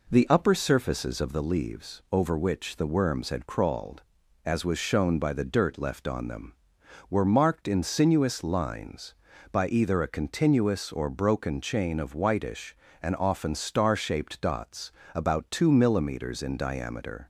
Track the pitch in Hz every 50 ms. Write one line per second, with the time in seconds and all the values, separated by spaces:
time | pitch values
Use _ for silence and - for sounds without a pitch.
0 | _ - 117 123 123 - 143 170 - 208 190 - - - 143 127 - - 71 -
1 | - 65 64 - 76 67 71 78 73 80 90 85 64 57 55 53 - - - -
2 | _ _ 98 95 90 80 85 78 80 95 80 - - - - - 82 76 78 98
3 | 95 85 71 64 62 - 69 62 - - - - 98 82 65 57 50 - - -
4 | _ _ _ _ _ _ _ _ _ 78 82 85 - 87 82 - - - - 107
5 | 95 87 85 78 78 73 71 67 69 65 - 120 101 76 - - 71 69 60 -
6 | _ 71 65 62 60 58 58 57 57 53 _ _ _ _ _ _ _ - - -
7 | - _ 90 101 98 95 104 131 151 160 156 _ _ - 101 92 85 - - -
8 | 151 160 165 151 139 127 - - - 82 92 92 78 60 57 55 52 50 - -
9 | - - _ _ _ _ - - - - - 101 95 - - 117 113 87 95 90
10 | 76 - - 82 76 71 - - 156 151 147 123 104 104 101 - - - - -
11 | 76 71 65 64 98 104 110 - - 82 73 71 - - - 110 92 85 80 80
12 | 76 67 69 76 92 107 110 101 - 60 53 - - - - _ _ - - _
13 | - 82 92 - 92 98 92 - - 80 78 - - - _ 110 107 110 107 -
14 | - - 85 76 73 - - - - 90 71 57 57 _ - - - - _ -
15 | - - - 85 80 85 80 78 - _ - - 170 165 147 123 123 120 110 92
16 | 76 71 65 60 58 64 62 62 71 67 67 65 71 67 67 65 60 58 58 58
17 | 60 62 53 55 -